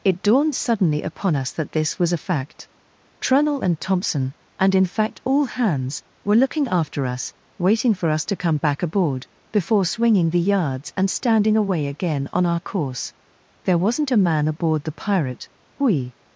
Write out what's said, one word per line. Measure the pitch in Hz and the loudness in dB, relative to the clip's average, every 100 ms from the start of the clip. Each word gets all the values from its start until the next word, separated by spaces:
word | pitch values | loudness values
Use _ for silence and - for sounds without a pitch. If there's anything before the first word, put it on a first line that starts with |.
It | 196 180 | 0 0
dawned | 202 254 302 | 2 2 2
suddenly | - - 220 170 151 | -2 -2 0 2 0
upon | - - 190 | -4 -4 -2
us | 147 127 | 0 -2
that | - 147 | -6 -4
this | 156 156 - | -2 -2 -2
was | 170 | -2
a | 170 | -2
fact. | - 160 - - - _ _ _ _ _ | -2 -4 -4 -14 -20 _ _ _ _ _
Trunnell | - 269 302 285 | 0 2 2 0
and | 180 165 | -2 -2
Thompson, | - 185 - 139 131 - _ - | -2 -2 0 -2 -4 -6 _ -2
and | 190 | 2
in | 190 | 2
fact | 185 - 214 - | 0 0 -4 -4
all | - 277 | -2 0
hands, | 269 233 226 139 127 - _ _ | 0 0 0 0 -4 -8 _ _
were | 196 220 | 0 2
looking | 262 311 269 | 2 0 0
after | 180 156 - | 0 0 -2
us, | 131 127 - _ _ - | -2 -4 -8 _ _ -2
waiting | 180 220 247 | 0 2 0
for | 202 165 | 0 0
us | 156 - | -2 -2
to | 190 | -2
come | 170 151 | 0 0
back | 151 143 | 0 -2
aboard | 165 202 165 131 - _ _ | -2 0 0 -2 -8 _ _
before | 208 - 208 | -4 0 0
swinging | 180 - 233 202 165 | 0 0 2 4 2
the | 175 | 2
yards | 180 202 151 131 - | 2 0 0 -4 -6
and | - 190 | -2 -2
standing | - 240 220 208 214 | 0 0 2 2 2
away | 202 170 143 | 0 0 -2
again | 139 175 147 139 | -2 -2 -2 -2
on | - | 0
our | 175 170 | 0 0
course. | - 196 139 131 - _ _ _ _ _ | -2 -4 -4 -6 -12 _ _ _ _ _
There | - 170 | 0 2
wasn't | 190 240 294 | 2 0 0
a | 233 | 2
man | 180 156 151 | 4 2 0
aboard | 151 165 156 | 0 0 0
the | 156 | -2
Pirate, | - - 196 131 123 - _ _ _ | -6 -2 0 0 -6 -14 _ _ _
we | 285 151 123 _ _ | 0 0 -2 _ _